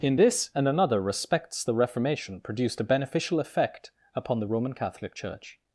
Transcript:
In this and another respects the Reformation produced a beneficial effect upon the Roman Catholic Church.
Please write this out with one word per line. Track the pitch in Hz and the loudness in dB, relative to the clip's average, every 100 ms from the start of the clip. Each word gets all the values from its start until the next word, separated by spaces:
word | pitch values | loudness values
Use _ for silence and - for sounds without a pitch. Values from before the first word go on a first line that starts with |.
In | 139 135 | 2 6
this | 233 226 - | 4 4 -2
and | 143 139 | 0 2
another | 156 180 107 | 2 2 2
respects | 95 98 - 165 - - | 2 -2 -2 -2 -2 -6
the | - | -2
Reformation | 113 120 123 127 151 - 92 | 2 2 2 0 -2 -6 -12
produced | - 107 120 - | -8 -2 -2 -2
a | |
beneficial | 113 135 135 165 - 165 | 0 0 2 -4 0 -2
effect | 143 - - - - _ _ | -2 0 -2 -2 -20 _ _
upon | - - 117 | -8 -2 -2
the | |
Roman | 104 113 127 | 0 0 -2
Catholic | 127 98 - 104 | -4 -6 -6 -12
Church. | - 101 80 - - _ | -8 -10 -10 -16 -20 _